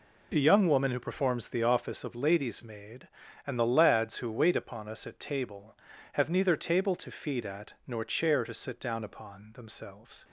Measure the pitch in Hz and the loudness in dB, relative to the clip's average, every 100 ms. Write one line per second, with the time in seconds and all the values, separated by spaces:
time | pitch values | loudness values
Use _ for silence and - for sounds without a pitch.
0 | _ _ _ 170 139 208 185 139 135 123 | _ _ _ 2 6 6 6 4 2 -2
1 | - - 135 123 - 120 117 123 - 107 | -6 -2 0 0 -2 0 2 2 0 -6
2 | 120 117 143 170 131 - 113 104 104 127 | -6 -2 2 2 0 -6 -10 -14 -14 -16
3 | - - - - - 123 117 135 160 113 | -18 -20 -20 -12 -6 0 4 6 6 6
4 | 113 - 120 110 165 139 - 117 107 110 | 0 -4 -4 2 2 2 -2 -10 -8 -8
5 | 120 - - 143 117 101 104 - - - | -8 -8 -4 -4 -4 -8 -16 -20 -20 -20
6 | - - 139 180 190 156 - 175 190 180 | -6 -2 2 2 2 2 2 2 2 -4
7 | - - 151 135 107 98 107 - - 117 | -6 -8 -4 -2 -4 -8 -12 -16 -8 -6
8 | 113 - 165 143 117 110 - 117 127 113 | -2 0 2 2 0 -4 -6 -6 -4 -4
9 | 107 - 107 98 107 110 113 - 107 101 | -6 -10 -14 -14 -16 -14 -10 -10 -10 -14
10 | 113 - - | -18 -18 -18